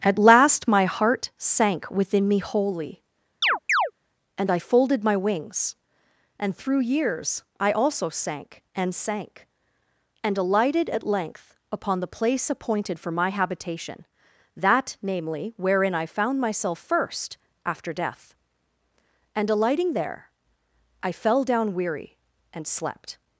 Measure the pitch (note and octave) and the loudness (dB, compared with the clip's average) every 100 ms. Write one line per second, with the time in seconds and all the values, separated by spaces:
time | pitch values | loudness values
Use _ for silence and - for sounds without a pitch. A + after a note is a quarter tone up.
0 | G3 G3 G#3+ A#3 C#4+ - - G3+ F#3 - | 2 6 8 10 8 4 2 2 2 2
1 | A3 C4 - _ - - G#3+ E3 - F#3+ | 0 0 -4 _ -6 0 0 0 -4 -2
2 | G3 G3+ G3 G3+ - G#3+ G3+ E3+ D3+ - | 0 2 2 0 0 -2 -2 -4 -8 -12
3 | _ _ _ _ - B5 - A#5+ E5 _ | _ _ _ _ -2 -2 -2 0 0 _
4 | _ _ _ - F#3+ F3 - B3 C4 C4 | _ _ _ -4 0 0 4 4 4 2
5 | G#3+ G3+ G3+ F3+ C#3+ - - - _ _ | 2 0 0 -2 -6 -8 -8 -10 _ _
6 | _ _ _ - G3+ F#3 - C4+ A#3+ C#4+ | _ _ _ -6 -6 -4 -2 0 0 0
7 | C#4 D#3+ - - _ _ G3+ G#3+ C#4 - | 0 -4 -6 -10 _ _ 0 2 0 0
8 | E3 - - D3 - - _ - F#3 F3+ | -6 -4 -8 -8 -12 -20 _ -4 -4 -4
9 | - G#3 E3 - _ _ _ _ _ _ | -6 -6 -8 -16 _ _ _ _ _ _
10 | _ _ G#3+ G3+ F3+ G3+ B3+ E4 E4 A3 | _ _ -2 0 2 2 2 0 -2 -4
11 | A3 G3+ D#3+ - - _ _ G3+ G#3 F#3 | -2 -2 -4 -10 -20 _ _ -8 -2 -2
12 | F3+ - A3+ C4 - C#4 - G#3 G3+ E3 | -4 -2 0 0 -2 -6 -2 -2 -2 -6
13 | F3 E3 F3+ G3 F3+ F#3 - E3 - - | -4 -2 -2 0 -2 -2 -8 -8 -10 -14
14 | - _ _ _ _ - F#3+ B3 C4 - | -20 _ _ _ _ 0 4 4 0 -8
15 | G3 F#3 D#3+ D#3 G3+ A3+ F#3 G3 F#3+ E3+ | -6 -4 -4 -6 -8 -2 0 2 2 0
16 | D#3+ - A3 C4+ A#3 G#3 F#3+ E3+ - E4+ | -4 -2 -2 0 -2 -2 -4 -4 -2 -2
17 | - - - - _ _ - D#3+ - D#3 | -2 -8 -12 -16 _ _ -8 -6 -8 -4
18 | D#3 B2 - _ _ _ _ _ _ _ | -6 -6 -20 _ _ _ _ _ _ _
19 | _ _ _ A3 G#3 G#3+ A3 D4 F4+ A#3+ | _ _ _ -4 0 2 2 0 0 -2
20 | D3+ - - _ _ _ _ _ _ _ | -4 -8 -16 _ _ _ _ _ _ _
21 | F#3+ - A3 B3+ B3+ A#3 A3 F3+ F3 D3+ | -6 -2 2 2 2 0 0 -2 -4 -4
22 | - _ _ _ _ E3 D3+ - D#3 - | -10 _ _ _ _ -12 -8 -6 -6 -8
23 | - - _ | -16 -20 _